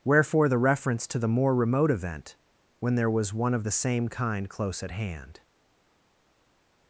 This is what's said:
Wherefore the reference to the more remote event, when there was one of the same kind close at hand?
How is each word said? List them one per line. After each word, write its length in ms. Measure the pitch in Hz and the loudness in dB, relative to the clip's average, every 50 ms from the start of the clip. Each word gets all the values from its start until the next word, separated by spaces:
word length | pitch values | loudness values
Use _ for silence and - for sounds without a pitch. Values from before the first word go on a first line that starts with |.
| _ | _
Wherefore 460 | 127 143 151 147 - - 156 151 143 | 4 4 4 4 4 4 2 4 4
the 80 | 127 | 4
reference 480 | 120 123 135 139 - - 135 120 113 - | 4 4 4 2 2 0 -2 -2 -2 -4
to 120 | - - 127 | -6 -4 -2
the 80 | 113 | 0
more 260 | 110 113 123 135 135 131 | 2 2 2 2 2 2
remote 380 | 123 117 117 127 139 156 156 | 2 2 2 2 2 2 2
event, 440 | 127 92 87 87 80 73 - - - _ _ _ _ _ _ _ _ _ | 2 0 -2 -6 -8 -10 -12 -16 -20 _ _ _ _ _ _ _ _ _
when 160 | - 123 123 | -2 0 0
there 160 | 120 117 113 | 2 2 2
was 240 | 110 113 107 92 104 | 0 0 -2 -2 -4
one 180 | 110 120 123 123 | -2 -2 0 -2
of 120 | 117 101 | -2 -2
the 80 | 107 | -4
same 360 | - - - 127 123 120 117 | -4 -2 -2 -2 0 0 -2
kind 420 | 113 - - 123 117 107 98 98 95 | -4 -4 -4 -4 -4 -4 -4 -6 -8
close 320 | - - 107 98 90 - | -6 -6 -4 -4 -4 -6
at 100 | 98 90 | -8 -8
hand? 500 | 87 95 113 95 82 73 67 73 78 - _ _ _ _ _ _ _ _ _ _ _ _ _ _ _ _ _ _ _ _ _ _ _ _ _ _ _ _ _ | -8 -6 -6 -6 -8 -10 -12 -16 -20 -20 _ _ _ _ _ _ _ _ _ _ _ _ _ _ _ _ _ _ _ _ _ _ _ _ _ _ _ _ _